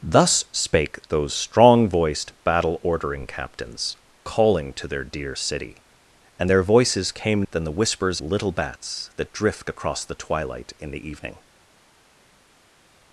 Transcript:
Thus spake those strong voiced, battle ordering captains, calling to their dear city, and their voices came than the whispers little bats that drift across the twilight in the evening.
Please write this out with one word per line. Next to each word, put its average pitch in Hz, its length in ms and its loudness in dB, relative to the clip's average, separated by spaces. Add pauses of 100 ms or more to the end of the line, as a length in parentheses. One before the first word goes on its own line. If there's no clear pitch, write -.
Thus 131 500 4
spake - 460 -2 (120)
those 73 220 0
strong 117 560 6
voiced, 82 440 -2 (120)
battle 82 380 0
ordering 73 460 -2
captains, - 720 -10 (260)
calling 87 500 2
to - 140 -10
their 69 160 -6
dear 67 320 -10
city, - 480 -8 (560)
and 92 120 2
their 95 140 6
voices 104 480 4
came 104 400 0
than 82 120 -2
the 78 80 -4
whispers 92 480 -2
little 92 320 -2
bats - 640 -8
that - 160 -6
drift - 380 -2
across - 340 -6
the 82 120 -10
twilight 64 640 -6
in 80 100 -10
the - 180 -10
evening. 73 300 -12 (1700)